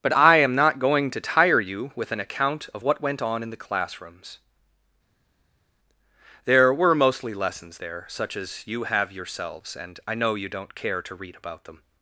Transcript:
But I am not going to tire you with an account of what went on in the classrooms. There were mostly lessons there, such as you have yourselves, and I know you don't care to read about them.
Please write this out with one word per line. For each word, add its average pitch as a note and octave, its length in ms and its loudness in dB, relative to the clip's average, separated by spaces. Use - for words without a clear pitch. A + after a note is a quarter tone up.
But C3 120 0
I D#3+ 260 8
am C3+ 180 4
not D3 240 2
going C#3 320 2
to A#2+ 100 -6
tire D#3+ 400 4
you G2 340 -6
with - 180 -6
an G#2+ 80 -4
account C#3 520 -4
of G#2+ 120 -12
what C#3 180 0
went C#3 220 -4
on A2+ 200 -2
in A2+ 80 -8
the A2+ 60 -10
classrooms. F2+ 800 -8
There C3 280 6
were E3 220 4
mostly C3 380 2
lessons F2+ 460 -6
there, F2 320 -10
such - 260 -8
as - 320 -10
you A2+ 180 -6
have G2+ 280 -2
yourselves, F2 640 -10
and F2+ 300 -14
I A2+ 80 -6
know A2+ 200 0
you G2 140 -8
don't G2 260 -10
care F#2+ 280 -4
to F#2+ 120 -14
read F2+ 220 -14
about E2 280 -12
them. D#2+ 180 -18